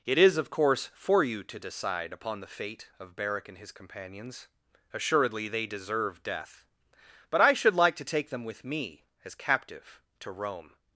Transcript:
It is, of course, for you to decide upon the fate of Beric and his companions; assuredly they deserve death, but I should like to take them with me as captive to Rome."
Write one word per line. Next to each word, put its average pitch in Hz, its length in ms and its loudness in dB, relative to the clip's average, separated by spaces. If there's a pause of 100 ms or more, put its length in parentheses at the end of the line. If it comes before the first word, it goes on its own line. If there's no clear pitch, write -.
It 131 120 2
is, 175 200 8
of 156 120 -2
course, 139 440 2
for 196 300 4
you 113 200 -4
to - 160 -12
decide 90 520 -6
upon 104 300 -8
the 90 60 -14
fate - 520 -12
of 92 160 -16
Beric 104 340 -4
and 95 80 -18
his 101 140 -16
companions; 98 760 -14 (460)
assuredly 110 560 0
they 110 180 -4
deserve 104 580 -6
death, - 440 -8 (640)
but 170 100 2
I 269 120 8
should 214 220 4
like 175 220 6
to 143 80 -10
take 151 240 -2
them 123 160 -8
with 110 180 -10
me 127 420 -8 (200)
as 95 100 -14
captive - 680 -4 (180)
to 104 120 -12
Rome." 92 460 -8 (180)